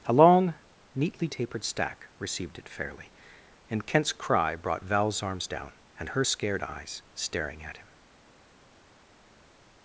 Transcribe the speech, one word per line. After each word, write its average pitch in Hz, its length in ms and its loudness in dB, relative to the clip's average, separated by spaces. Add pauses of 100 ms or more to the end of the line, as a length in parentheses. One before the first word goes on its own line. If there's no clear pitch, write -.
A 120 60 2
long, 175 420 8 (400)
neatly 147 320 -2
tapered 117 380 -6
stack - 440 -6 (100)
received - 400 -8
it - 120 -18
fairly, - 420 -10 (580)
and 110 160 -2
Kent's - 260 2
cry 82 440 0
brought 85 280 -4
Val's 104 380 0
arms 95 260 -6
down, - 280 -10 (260)
and 85 100 -8
her 131 160 -2
scared 101 400 -2
eyes 76 400 -12 (120)
staring 78 480 -6
at 78 140 -14
him. - 100 -20 (2000)